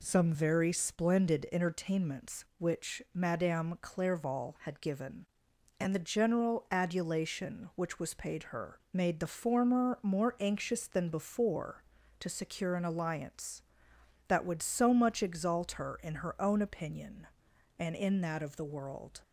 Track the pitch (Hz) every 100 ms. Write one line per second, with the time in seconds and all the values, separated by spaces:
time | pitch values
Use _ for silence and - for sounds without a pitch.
0 | - 185 170 151 156 165 165 175 - -
1 | 170 190 180 151 143 170 175 165 - 190
2 | 165 135 - - - _ 170 165 - -
3 | - 180 175 170 175 165 165 170 - -
4 | 185 180 143 135 123 - - 139 156 139
5 | 135 - - _ _ _ _ _ 190 190
6 | 165 208 226 233 233 233 - 185 180 180
7 | 165 160 160 - 190 - 175 - 175 -
8 | 165 - 151 156 - 120 95 - _ 180
9 | 175 165 170 - 233 240 247 254 247 240
10 | 202 190 233 - 202 208 - 233 - 190
11 | 170 160 - - 233 151 - - _ _
12 | - _ 180 - 190 - 185 180 175 165
13 | 165 160 135 - - - _ _ - -
14 | - _ - 185 180 165 - - 240 247
15 | 233 - 196 170 175 170 175 - 139 -
16 | 165 147 175 - 196 208 208 - - -
17 | - - 156 _ _ _ _ - 170 165
18 | 196 196 170 156 147 - 147 147 139 143
19 | 135 - _